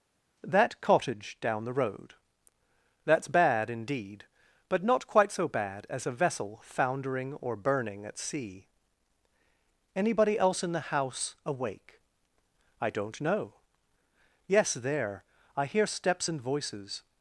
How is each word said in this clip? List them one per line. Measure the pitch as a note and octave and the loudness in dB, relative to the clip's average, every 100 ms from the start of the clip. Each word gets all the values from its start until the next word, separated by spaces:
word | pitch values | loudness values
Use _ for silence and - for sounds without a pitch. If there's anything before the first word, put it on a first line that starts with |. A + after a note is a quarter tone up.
| _ _ _ _ | _ _ _ _
"That | - F#3+ A3+ - | 0 2 2 0
cottage | - F3 - G#2+ - - | 4 4 4 -8 -10 -4
down | A#2+ A2 | -2 -2
the | A2+ | -2
road." | B2+ A#2 G2+ - - _ _ _ _ _ _ _ _ | 0 0 -2 -16 -20 _ _ _ _ _ _ _ _
"That's | - D#3 - | 2 2 4
bad | F3 E3 A2+ A2 | 4 6 4 0
indeed; | A#2 A2+ C#3 G2 G#2 - _ _ _ _ | -4 -4 -6 -6 -14 -20 _ _ _ _
but | F#3 | 0
not | G#3 B3+ - | 2 0 6
quite | A3 G3+ | 6 6
so | - E3 | 2 -2
bad | A#2 G2+ G2 - | 0 -2 -6 -8
as | C3 C#3 | -6 -6
a | |
vessel | B2 F3 - G2+ G#2+ | 0 0 0 -8 -10
foundering | - - C3 C3+ C3+ C3 C3 | -10 0 0 0 -4 -4 -6
or | D3 B2 G#2+ | -8 -6 -2
burning | G2 C#3 A2+ G2+ | 0 0 -2 -8
at | G#2+ - | -12 -10
sea. | - D3+ A2 F#2+ _ _ _ _ _ _ _ _ _ _ _ _ _ F#3+ | -8 -6 -8 -12 _ _ _ _ _ _ _ _ _ _ _ _ _ -2
Anybody | G#3+ G#3+ G#3+ G#3 | 0 4 2 4
else | F#3 F3+ | 2 2
in | F3+ | -4
the | E3+ - | -4 -2
house | D3+ C3 - - - | -2 -2 -4 -10 -8
awake?" | D#3+ C3 B2 - - _ _ _ _ _ _ _ _ _ | -8 -4 -6 -6 -18 _ _ _ _ _ _ _ _ _
"I | A2+ | -4
don't | G#2 G#2 - | -2 -6 -4
know. | D3 G#3 G#2+ _ _ _ _ _ _ _ _ _ - | -2 -2 -4 _ _ _ _ _ _ _ _ _ 2
Yes, | G3 - | 4 4
there! | C3 B2 D3+ G#2+ G2 _ _ _ - | -2 -2 0 -2 -4 _ _ _ -4
I | C#3+ | 0
hear | G#3+ G3+ | 2 0
steps | - F3+ F3+ - | 0 0 0 -2
and | D#3+ | -4
voices." | A#2+ D3 - G#2 G2 - _ _ | -2 -2 -4 -10 -12 -14 _ _